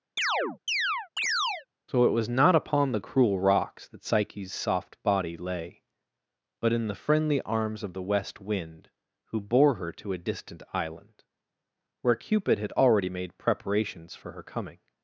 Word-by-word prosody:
So 125 -2 +4
it - - +6
was 115 0 0
not 135 +9 +6
upon 145 -3 +3
the 105 - 0
cruel 105 -3 +2
rocks 95 +1 +1
that - - -20
Psyche's 100 -2 -1
soft - - -3
body 95 -4 +1
lay, 90 0 -7 0.8
but 115 0 +2
in 115 -1 +1
the 105 - -3
friendly 150 +5 +1
arms 110 -1 -2
of 95 -4 -7
the 95 - -6
west 100 +1 -2
wind 90 -6 -6 0.4
who 110 - -2
bore 130 +7 +5
her 85 -5 -6
to 100 - -7
a 90 - -2
distant - - -7
island, 100 +7 -6 0.8
where 120 -1 +4
Cupid 210 - +1
had 105 - -4
already 110 -8 +4
made 90 -1 -7
preparations 100 -5 -1
for - - -12
her - - -12
coming. - - -8
105 Hz, 150 wpm, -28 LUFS, 95-120 Hz, 0.8 s, it